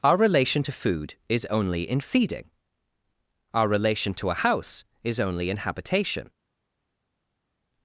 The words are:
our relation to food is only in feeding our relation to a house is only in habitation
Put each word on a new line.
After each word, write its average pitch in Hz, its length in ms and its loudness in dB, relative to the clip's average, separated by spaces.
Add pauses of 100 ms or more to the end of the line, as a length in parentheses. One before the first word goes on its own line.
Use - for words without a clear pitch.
our 151 140 6
relation 160 460 4
to 139 100 -4
food 82 440 -2 (120)
is 113 200 0
only 92 420 0
in 131 100 0
feeding 196 460 -2 (1080)
our 113 140 2
relation 104 460 2
to 95 160 -2
a 87 120 -2
house - 440 -2 (200)
is 117 160 -2
only 90 300 -2
in 101 80 -2
habitation 87 720 -4 (1600)